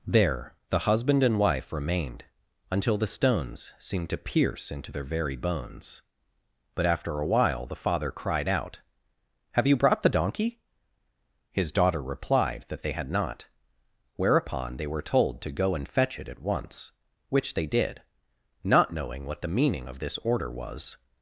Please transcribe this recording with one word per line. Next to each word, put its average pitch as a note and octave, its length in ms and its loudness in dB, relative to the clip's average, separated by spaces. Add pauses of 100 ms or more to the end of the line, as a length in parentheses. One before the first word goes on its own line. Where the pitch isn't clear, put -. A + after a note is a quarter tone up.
There E2 500 2 (140)
the F2 100 2
husband B2 420 4
and A#2 160 4
wife F2 340 2
remained D2+ 540 -2 (460)
until G2+ 260 2
the G#2 100 0
stones E2 720 0
seemed F2 320 -4
to E2 80 -2
pierce - 540 -2
into C#2+ 200 -8
their C#2+ 120 -6
very D2 320 -2
bones; B1+ 680 -4 (720)
but F2 120 0
after E2+ 340 0
a D2+ 60 0
while E2 420 2
the - 80 -6
father D2+ 360 -2
cried D#2 360 -2
out, F2+ 340 -4 (680)
"Have A#2+ 160 2
you C#3+ 80 6
brought C#3 260 4
the C#3+ 80 4
donkey?" A2 540 0 (920)
His F2 200 0
daughter F2+ 300 4
replied C2+ 680 -2
that D#2 120 -8
they D2 120 -2
had C#2+ 160 -6
not; E2 380 -4 (680)
whereupon F#2 640 0
they D2+ 100 -4
were D2+ 140 -4
told D2+ 400 0
to - 100 -6
go F#2+ 240 0
and C#2+ 140 -6
fetch - 300 -2
it - 100 -10
at - 120 -14
once, - 500 -6 (380)
which - 260 0
they E2 100 0
did, - 380 -2 (600)
not B2+ 300 4
knowing C#2 320 -6
what C#2+ 160 -6
the - 80 -4
meaning F2 400 0
of C2 120 -12
this D2 200 -4
order G2 320 -2
was. A#1+ 460 -4 (240)